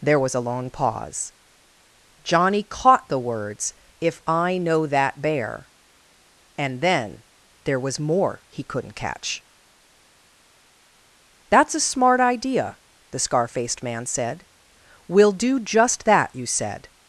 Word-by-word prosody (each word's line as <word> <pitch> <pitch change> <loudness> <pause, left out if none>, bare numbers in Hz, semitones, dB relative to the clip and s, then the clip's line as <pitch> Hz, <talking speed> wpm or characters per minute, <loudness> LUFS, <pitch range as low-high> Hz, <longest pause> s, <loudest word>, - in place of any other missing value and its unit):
There 150 0 +4
was 130 -1 -1
a - - +1
long 125 +1 -5
pause. - - -4 0.9
Johnny 190 +5 +3
caught 260 +5 +4
the 140 -4 -1
words, 110 -4 -5 0.3
"if 165 0 -2
I 170 +3 +1
know 160 -3 +1
that 140 -1 0
bear," 150 -3 -4 0.9
and 135 -3 -4
then 180 -2 0 0.4
there 135 -3 -1
was 135 0 -4
more 160 +5 -1
he - - -11
couldn't - - -8
catch. - - -6 2.0
"That's 290 +4 +6
a 320 - -1
smart 255 -4 +4
idea," 250 0 0 0.3
the - - -8
scar 120 -4 +1
faced 120 +1 -4
man 120 -1 -7
said. - - -4 0.6
"We'll 205 +3 +7
do 245 +8 0
just 225 +1 +2
that 205 -5 +4
you 125 -1 -9
said. - - -3
160 Hz, 130 wpm, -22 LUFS, 130-210 Hz, 2.0 s, We'll